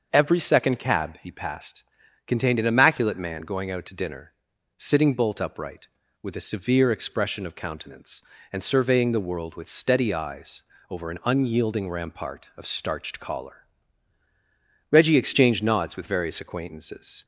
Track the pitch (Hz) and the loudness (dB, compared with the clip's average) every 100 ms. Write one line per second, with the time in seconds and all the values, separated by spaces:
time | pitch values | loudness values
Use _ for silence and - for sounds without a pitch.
0 | _ 143 143 170 - 143 139 123 135 92 | _ 2 4 0 4 2 2 -2 0 0
1 | 78 80 90 - 85 73 - - _ _ | -2 -10 -16 -10 -10 -8 -12 -14 _ _
2 | _ _ - 120 127 120 113 117 143 156 | _ _ -4 0 2 2 2 6 6 6
3 | 110 92 87 80 80 95 95 92 - 92 | -2 0 -6 -6 -6 -4 -4 -6 -8 -6
4 | 87 69 - _ _ _ _ _ - 143 | -6 -6 -16 _ _ _ _ _ 2 4
5 | 151 120 113 - 85 - 73 73 - _ | 4 2 -2 -2 -6 -6 -10 -12 -20 _
6 | _ _ 101 90 - 104 107 127 127 110 | _ _ -10 -4 -4 -2 2 4 4 2
7 | - - 101 - 90 - 85 78 71 67 | -2 -2 -4 -4 -10 -8 -8 -8 -14 -14
8 | - - _ - - 95 - 135 123 127 | -12 -12 _ -20 -10 -4 2 2 4 2
9 | 120 113 90 87 82 85 82 - - 127 | 4 0 -2 -6 -6 -8 -6 -4 2 2
10 | 117 85 76 71 - - _ _ _ 90 | 2 -2 -4 -10 -12 -14 _ _ _ -8
11 | 82 87 120 135 127 117 113 107 95 87 | -8 -4 0 2 2 2 0 -2 -4 -4
12 | 82 - 69 71 - - - - - 76 | -6 -8 -10 -10 -18 -12 -6 -4 -4 -6
13 | - - - 69 65 - _ _ _ _ | -8 -12 -8 -8 -8 -18 _ _ _ _
14 | _ _ _ _ _ _ _ _ _ 151 | _ _ _ _ _ _ _ _ _ 6
15 | 160 147 - - 123 104 107 107 82 - | 8 4 4 4 4 4 0 0 0 -6
16 | - 95 82 - - 90 82 78 - - | -2 -2 0 -2 -4 -8 -8 -12 -14 -14
17 | - - | -16 -18